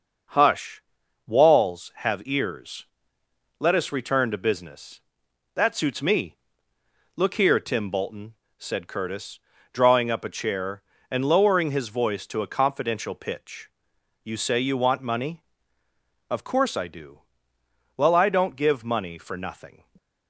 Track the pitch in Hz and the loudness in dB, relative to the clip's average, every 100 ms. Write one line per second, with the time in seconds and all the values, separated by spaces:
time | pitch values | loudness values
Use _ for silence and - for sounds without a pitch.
0 | _ _ _ - 143 95 - - _ _ | _ _ _ 4 4 4 -8 -18 _ _
1 | _ _ - 113 160 143 98 87 - - | _ _ 0 6 8 8 4 -4 -16 -4
2 | 120 98 131 139 104 71 60 - - _ | -2 -2 -4 -4 -4 -6 -14 -16 -16 _
3 | _ _ _ _ _ _ 156 180 - 139 | _ _ _ _ _ _ 0 0 -2 -8
4 | 120 135 120 104 110 92 85 71 - - | 0 0 0 0 -2 -2 -8 -18 -20 -20
5 | _ _ _ _ _ - 208 - 147 - | _ _ _ _ _ -2 -2 0 -4 -2
6 | 151 202 90 _ _ _ _ _ _ _ | -2 -2 -2 _ _ _ _ _ _ _
7 | _ - 190 - 185 120 - 123 101 95 | _ -4 -2 2 4 2 2 -2 -2 -4
8 | 95 107 107 _ _ _ - 104 - 104 | -4 -8 -16 _ _ _ -6 -6 -6 -6
9 | 90 98 - - _ _ _ 123 123 127 | -6 -6 -10 -18 _ _ _ 4 6 6
10 | 120 113 107 - 110 95 95 101 _ _ | 2 -4 -4 -4 -4 -2 -6 -8 _ _
11 | _ 127 135 170 208 185 160 139 113 117 | _ -4 2 4 4 4 0 -4 -4 -2
12 | 117 101 - 110 101 - 139 - 117 107 | -2 -2 -4 -6 -4 0 0 0 -4 -4
13 | - 90 - 87 - - - _ _ _ | -6 -8 -8 -8 -10 -18 -18 _ _ _
14 | _ _ 113 110 - 120 135 131 123 131 | _ _ -10 -6 0 0 0 0 0 0
15 | 127 117 139 170 _ _ _ _ _ _ | -2 -4 -4 -10 _ _ _ _ _ _
16 | _ _ _ 120 - 254 269 - 90 82 | _ _ _ -8 -2 0 0 -2 -8 -12
17 | 73 73 _ _ _ _ _ _ _ - | -18 -20 _ _ _ _ _ _ _ 0
18 | 151 170 202 185 185 131 147 135 113 113 | 4 4 4 2 0 2 2 2 0 -2
19 | 92 85 - 90 90 - 78 - _ _ | -2 -12 -10 -8 -8 -10 -20 -20 _ _
20 | _ _ | _ _